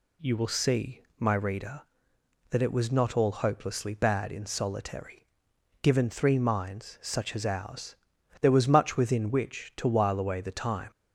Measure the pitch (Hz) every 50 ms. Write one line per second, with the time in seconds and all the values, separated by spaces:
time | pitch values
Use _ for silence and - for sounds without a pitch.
0 | _ _ _ _ 156 131 117 110 117 - - - - 139 127 113 - 127 131 -
1 | _ _ _ _ - 110 104 101 101 101 98 98 - 107 139 - - _ _ _
2 | _ _ _ _ _ _ _ _ _ _ - 120 127 - - 123 117 117 131 131
3 | 123 117 - 120 110 104 101 - - 110 101 - - 98 - - - 104 107 -
4 | - 110 104 98 104 - - 101 104 - - - 110 101 98 104 - - - -
5 | - - - - _ _ _ _ _ _ _ _ _ _ _ _ - 147 131 131
6 | 123 113 - - - 139 135 131 123 120 110 98 92 95 95 104 - - - -
7 | - - - 120 107 - - 110 101 107 95 92 - - - - - - - _
8 | _ _ _ _ _ _ - - - 139 131 131 120 131 143 156 - - - -
9 | 123 117 131 117 107 104 127 135 117 - - - - - _ - - 127 113 110
10 | 104 101 98 98 95 98 92 92 92 95 - - - 117 110 90 92 107 _ _
11 | _ _